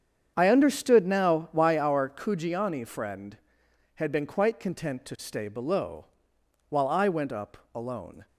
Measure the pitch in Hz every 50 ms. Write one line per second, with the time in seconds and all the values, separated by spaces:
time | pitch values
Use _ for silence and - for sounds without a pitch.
0 | _ _ _ _ _ _ _ - 180 190 240 277 294 285 - - - - 247 220
1 | 175 185 196 196 190 180 165 156 165 - - 160 160 165 165 151 143 147 143 139
2 | 135 131 - - - 220 208 165 156 170 170 185 214 202 160 135 117 - - -
3 | 113 101 98 98 101 101 104 _ _ _ _ _ _ _ _ _ _ _ _ -
4 | 160 151 139 151 147 143 - - 196 220 220 - - 190 165 - 165 151 131 127
5 | _ - 127 - - - - 120 107 104 104 120 120 147 196 185 120 85 82 78
6 | - _ _ _ _ _ _ _ _ _ _ _ _ _ 147 143 139 135 151 180
7 | 202 202 170 156 147 135 123 104 104 _ - - _ _ _ 117 117 123 127 110
8 | 85 - - - - _ _